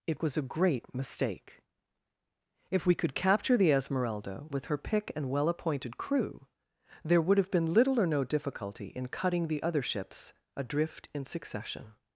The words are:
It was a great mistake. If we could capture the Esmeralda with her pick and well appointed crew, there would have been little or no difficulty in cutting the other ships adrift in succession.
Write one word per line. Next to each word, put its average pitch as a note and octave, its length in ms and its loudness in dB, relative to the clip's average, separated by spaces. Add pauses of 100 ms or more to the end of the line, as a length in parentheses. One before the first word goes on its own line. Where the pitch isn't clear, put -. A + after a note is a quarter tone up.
It D#3 140 -2
was D#3 160 0
a D3+ 40 0
great D3+ 520 0
mistake. - 680 -4 (1080)
If F#3 160 0
we F3+ 100 6
could D3 200 -2
capture G#3+ 420 2
the F#3 140 6
Esmeralda B2 800 0
with C#3+ 160 -4
her G3 120 -2
pick - 380 -2
and C#3 140 -4
well C#3+ 200 2
appointed D3 480 -4
crew, - 500 -2 (560)
there E3+ 180 4
would F#3 160 4
have F#3+ 140 0
been E3 220 2
little B3+ 260 4
or F#3 80 2
no D3 160 2
difficulty A#2+ 640 -4
in B2+ 200 -6
cutting F3 400 -2
the D3+ 140 -2
other E3 200 0
ships - 520 -6 (220)
adrift C#3+ 580 -2
in C#3 120 -4
succession. - 680 -8 (220)